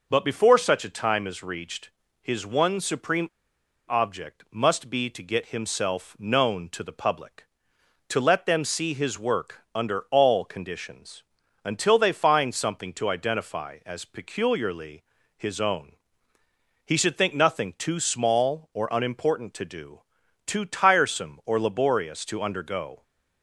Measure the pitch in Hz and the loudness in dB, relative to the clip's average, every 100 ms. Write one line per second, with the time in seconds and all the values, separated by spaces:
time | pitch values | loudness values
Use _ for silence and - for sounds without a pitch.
0 | _ 135 143 - 220 247 - 143 110 - | _ 0 0 4 8 8 6 2 0 -2
1 | 117 107 98 90 92 87 85 - - _ | 0 0 -2 -8 -10 -10 -10 -14 -16 _
2 | _ _ - 117 101 127 175 196 - 151 | _ _ -6 -6 -2 0 0 0 -4 -6
3 | - 165 170 _ _ _ _ _ _ 117 | -4 -4 -4 _ _ _ _ _ _ 0
4 | 113 95 87 _ - 107 139 170 113 123 | 0 -4 -14 _ -16 2 2 2 -4 -4
5 | 123 - 87 110 - 117 110 - 101 92 | -4 -8 -4 -4 -4 -8 -6 -2 -2 -2
6 | - - 104 131 127 98 85 - 80 - | -8 -12 0 2 2 0 -10 -12 -12 -2
7 | 110 80 67 - _ _ _ _ _ _ | -2 -2 -12 -20 _ _ _ _ _ _
8 | _ 139 131 185 - 165 147 - 165 139 | _ 2 4 4 2 0 0 -4 -4 -2
9 | 143 104 113 104 - - _ 110 113 98 | -4 -4 -2 -2 -4 -20 _ -6 -2 -4
10 | - 135 135 104 87 98 90 85 - 65 | 2 4 6 4 -2 -10 -10 -10 -12 -16
11 | - - _ _ _ _ 196 208 202 220 | -20 -20 _ _ _ _ -8 -2 4 6
12 | 208 160 160 151 131 - 117 101 92 - | 6 4 4 4 2 -2 -4 -4 -12 -4
13 | 104 92 113 110 - 82 73 73 - 87 | -2 -2 -2 -4 -4 -10 -10 -14 -12 -12
14 | - - - - 240 220 107 85 78 76 | -12 -14 -12 -2 0 0 -2 -6 -12 -16
15 | _ _ _ _ 107 98 107 90 71 _ | _ _ _ _ -8 -2 -2 -2 -8 _
16 | _ _ _ _ _ _ _ _ - 156 | _ _ _ _ _ _ _ _ -4 0
17 | 175 - 190 143 160 - 98 - - 170 | 0 0 0 4 2 2 -8 -4 -6 -2
18 | - 123 117 117 127 160 160 104 110 117 | -4 0 2 4 2 -2 -8 -6 -2 -2
19 | 123 120 156 160 110 - 90 90 73 73 | -2 0 0 0 -6 -10 -10 -10 -14 -20
20 | _ _ _ _ - 214 196 - 190 185 | _ _ _ _ -6 -6 -6 4 6 6
21 | 139 - 82 73 - 113 110 101 139 117 | 4 -2 -8 -10 -2 0 0 2 2 2
22 | 80 76 - 104 104 95 85 95 73 67 | -2 -10 -8 -4 -4 -6 -6 -6 -6 -14
23 | _ _ _ _ | _ _ _ _